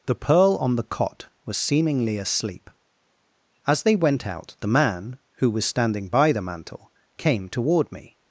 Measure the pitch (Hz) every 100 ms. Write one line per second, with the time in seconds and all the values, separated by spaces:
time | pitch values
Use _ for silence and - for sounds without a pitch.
0 | - 120 - 165 190 190 131 120 - -
1 | 113 - - _ - 104 - 143 160 135
2 | 113 104 98 - 110 92 - _ _ _
3 | _ _ _ _ _ _ - 151 220 214
4 | 160 139 104 85 - - 104 127 139 90
5 | 104 127 _ _ 127 110 - - 117 104
6 | 95 120 156 110 90 85 - - _ _
7 | _ - 165 110 92 - 123 175 135 78
8 | - _ _